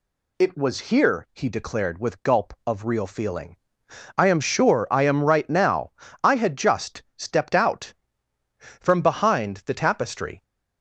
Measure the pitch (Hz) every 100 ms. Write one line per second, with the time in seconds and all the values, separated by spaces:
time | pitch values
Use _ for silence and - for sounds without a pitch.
0 | _ _ _ _ 185 151 139 - - 247
1 | 190 85 - - 127 107 - 113 92 87
2 | 117 - - 120 - - - 101 110 113
3 | 95 - 104 87 80 - _ _ _ -
4 | - - 185 170 - - 254 135 98 135
5 | 143 143 147 156 - 165 180 82 - _
6 | - - 226 262 214 135 170 113 - -
7 | _ - - 160 - 180 233 - - _
8 | _ _ _ _ _ _ - - - 180
9 | 170 139 214 170 104 95 - 131 160 208
10 | 117 - - - _ _ _ _